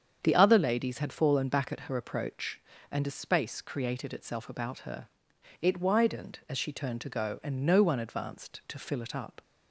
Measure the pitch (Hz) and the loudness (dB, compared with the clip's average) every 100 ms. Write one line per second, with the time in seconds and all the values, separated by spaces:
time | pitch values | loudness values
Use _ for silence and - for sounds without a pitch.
0 | _ _ - 156 202 220 139 120 127 123 | _ _ 2 6 8 8 6 0 -2 -2
1 | 143 - 156 143 135 139 135 135 - 127 | -4 2 4 4 4 0 0 -8 -4 -6
2 | - 120 113 - - - _ - - 147 | -2 -4 -4 -6 -10 -10 _ -20 -6 -4
3 | 143 - - 175 117 - - 147 123 123 | -4 -6 0 0 0 -8 -8 -4 -2 -4
4 | 127 123 - 117 - 123 120 131 131 117 | -6 -10 -6 -8 -6 -6 -6 -6 -10 -10
5 | 123 _ _ _ - - 175 180 180 214 | -12 _ _ _ -20 -2 -2 0 2 4
6 | 233 110 87 - - 135 - - 131 120 | 2 0 -10 -14 -8 -6 -6 -4 -4 -4
7 | 127 117 107 107 151 131 143 190 190 131 | -4 -4 -2 -4 -6 -2 4 4 4 2
8 | 113 - 104 101 - - - 139 - 131 | -2 -4 -6 -10 -16 -18 -14 -12 -6 -6
9 | 117 139 110 - _ _ _ | -4 -8 -10 -16 _ _ _